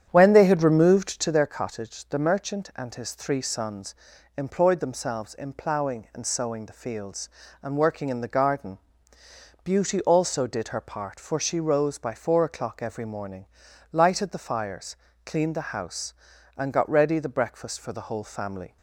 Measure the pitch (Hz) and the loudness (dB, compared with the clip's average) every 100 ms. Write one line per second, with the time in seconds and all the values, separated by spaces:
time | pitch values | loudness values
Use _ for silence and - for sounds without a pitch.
0 | _ 175 190 208 185 180 160 156 170 190 | _ 8 10 10 8 6 6 6 6 6
1 | 185 - - 156 143 - 98 - 113 - | 2 -6 0 2 0 -2 -8 -6 -12 -12
2 | - 143 151 196 - 202 185 - 123 120 | -8 -2 0 0 -4 -10 -10 -12 -12 -10
3 | 113 - - 139 127 - 110 101 98 - | -12 -12 -4 -4 -4 -6 -6 -8 -14 -18
4 | - - _ - 135 - 180 180 135 127 | -20 -20 _ -10 -8 2 2 2 -4 -6
5 | 139 113 104 - 139 - 165 151 143 120 | -6 -6 -8 -12 -12 -8 -4 -2 -2 -6
6 | 98 - 117 - 120 113 104 - 127 110 | -12 -10 -6 -4 -4 -6 -12 -12 -10 -8
7 | 98 95 - - - _ 139 143 156 - | -10 -12 -14 -18 -20 _ -6 2 2 2
8 | 143 123 117 135 139 139 98 95 _ _ | -4 -4 -2 2 2 0 -6 -14 _ _
9 | _ _ - - - _ - 196 185 196 | _ _ -20 -20 -20 _ 0 0 2 0
10 | - 175 175 - 123 117 110 113 - 107 | 4 4 4 -2 -2 -4 -4 -8 -8 -10
11 | 98 - - 151 - 170 156 143 147 - | -10 -12 -6 -4 -2 -2 0 2 0 -4
12 | 123 110 - 165 160 - 117 - 113 - | -10 -6 0 2 0 -4 -8 -6 -10 -8
13 | 113 104 98 95 95 _ - - _ 160 | -10 -8 -10 -12 -18 _ -20 -20 _ 4
14 | 175 190 202 170 - 120 104 95 - - | 4 4 -6 -8 -6 -4 -4 -8 -14 -18
15 | _ _ - 160 156 160 143 107 85 - | _ _ -6 -2 -2 -4 -6 -8 -8 -10
16 | - _ _ - _ - 135 127 - 151 | -12 _ _ -20 _ -8 -2 0 2 4
17 | 151 160 143 127 117 - 117 - - 113 | 4 2 -2 -2 -2 -4 -14 -12 -10 -12
18 | 101 110 104 - 101 95 90 _ | -8 -8 -8 -8 -8 -8 -12 _